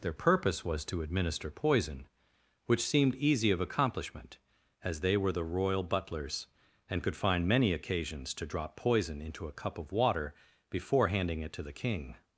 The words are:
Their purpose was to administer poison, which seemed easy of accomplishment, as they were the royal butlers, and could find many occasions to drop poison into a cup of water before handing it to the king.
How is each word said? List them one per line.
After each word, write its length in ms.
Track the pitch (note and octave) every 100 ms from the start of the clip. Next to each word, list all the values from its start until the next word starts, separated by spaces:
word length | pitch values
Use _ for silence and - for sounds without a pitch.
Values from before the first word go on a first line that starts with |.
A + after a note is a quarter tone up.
Their 120 | F2+
purpose 520 | D#2 D#3+ F3+ G2 E2+
was 180 | F2+ D#2
to 160 | - F2
administer 480 | D2+ F#2 E2+ - D#2
poison, 580 | - D3+ C3 D2+ C2+ C2 _ _ _ _ _
which 160 | - A#2
seemed 300 | - D3 C#3
easy 360 | C3 D3 C3+ G#2+
of 100 | F2+
accomplishment, 760 | F2+ - C3+ - - - - - _ _ _ _
as 160 | F#2 D2+
they 160 | F#2
were 160 | G2+ F#2+
the 120 | F2
royal 400 | E2 F2+ F#2+ F#2+
butlers, 640 | F2+ F#2+ F2+ D#2+ C#2+ - - _ _ _ _
and 140 | F2+
could 120 | F#2+
find 320 | E2+ G2+ F2 F2
many 240 | B2 A2+
occasions 640 | D#2+ - F2+ D2+ D2+ C2
to 100 | -
drop 300 | D#2 E2 D#2
poison 460 | - B2 A#2 E2 D2
into 260 | E2 - D#2+
a 40 |
cup 260 | - G2+ -
of 140 | D2+
water 420 | G2+ B2 F2 D2 - - _ _
before 380 | F#2+ - C#3 G2
handing 340 | G2 F2 D#2+
it 140 | D#2
to 100 | -
the 100 | D2
king. 420 | - B2 G2 C2 C2 _